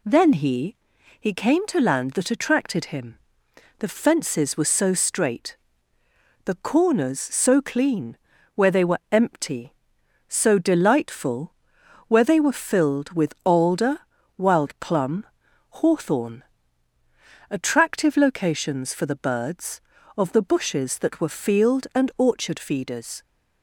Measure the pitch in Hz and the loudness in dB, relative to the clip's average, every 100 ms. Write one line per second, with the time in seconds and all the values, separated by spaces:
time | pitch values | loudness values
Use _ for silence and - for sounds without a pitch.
0 | 214 285 381 175 143 123 160 - _ _ | 4 4 6 4 0 -2 -4 -10 _ _
1 | _ _ 214 180 214 320 415 359 226 131 | _ _ -6 -2 2 2 0 0 2 2
2 | 131 196 180 233 - 302 - 170 - 143 | -2 -4 -6 -6 0 -2 0 -6 -6 -10
3 | 120 - _ _ _ - _ _ 202 - | -12 -20 _ _ _ -20 _ _ -10 0
4 | 285 330 - - 143 - 151 - 190 180 | 2 2 0 -2 -2 -2 -2 0 0 0
5 | - - 147 120 - - _ _ _ _ | -2 -2 -4 -4 -14 -18 _ _ _ _
6 | _ _ _ _ - 180 - 302 359 240 | _ _ _ _ -8 -6 -2 2 2 2
7 | 131 139 - - - 277 - 240 277 214 | -2 -6 -8 -2 2 2 2 -2 0 -2
8 | 117 - _ _ _ - 190 185 175 175 | -6 -14 _ _ _ 2 4 4 0 -2
9 | _ 214 254 - - 127 120 _ _ _ | _ 2 2 -2 -8 -8 -10 _ _ _
10 | _ _ _ - 226 202 180 175 190 285 | _ _ _ 0 2 2 2 4 4 4
11 | - - 139 120 165 _ _ _ _ - | 0 -6 -6 -6 -10 _ _ _ _ -20
12 | _ 226 233 320 294 - - 196 151 139 | _ 2 4 4 2 -2 -2 0 0 -2
13 | 143 170 151 - 190 175 170 180 233 302 | -6 -2 -2 -2 2 2 2 0 -2 -4
14 | _ _ _ - 190 170 143 - - 160 | _ _ _ -2 2 2 0 -8 -4 -2
15 | 135 175 - _ _ _ _ - 320 311 | -2 -6 -10 _ _ _ _ 0 0 0
16 | - 139 117 117 _ _ _ _ _ _ | -2 -4 -4 -14 _ _ _ _ _ _
17 | _ _ _ - _ 196 - 277 330 - | _ _ _ -20 _ -6 0 2 2 2
18 | 311 285 285 - 180 147 - 135 131 - | 0 4 2 2 -2 -2 -4 -6 -8 -6
19 | 147 139 139 120 120 175 - - _ _ | -4 -4 -4 -4 -4 -8 -12 -14 _ _
20 | _ - 185 226 202 349 - 151 131 - | _ -4 0 0 0 -2 -2 -4 -4 -4
21 | 156 - 160 - - 202 226 262 - 254 | -6 -4 -6 -4 0 2 2 0 -2 -2
22 | 269 - 254 - - 160 - 139 127 120 | -2 2 0 0 -6 -8 -6 -6 -6 -10
23 | - - _ _ _ _ | -10 -16 _ _ _ _